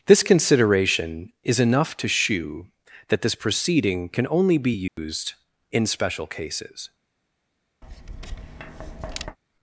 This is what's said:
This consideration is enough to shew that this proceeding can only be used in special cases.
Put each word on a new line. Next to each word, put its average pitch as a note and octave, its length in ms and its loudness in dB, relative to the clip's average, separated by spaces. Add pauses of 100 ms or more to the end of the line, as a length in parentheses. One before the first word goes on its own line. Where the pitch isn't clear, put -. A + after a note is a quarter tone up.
This G3+ 160 8
consideration F#2+ 1080 2 (120)
is B2 160 0
enough B2+ 380 2
to - 100 -4
shew E2 580 -2 (440)
that G#2+ 120 2
this A2+ 140 0
proceeding G2 720 0
can B2 220 0
only F3 260 2
be B2+ 140 0
used F2+ 640 -6 (380)
in A2+ 140 2
special F2+ 400 -4
cases. - 640 -12 (2750)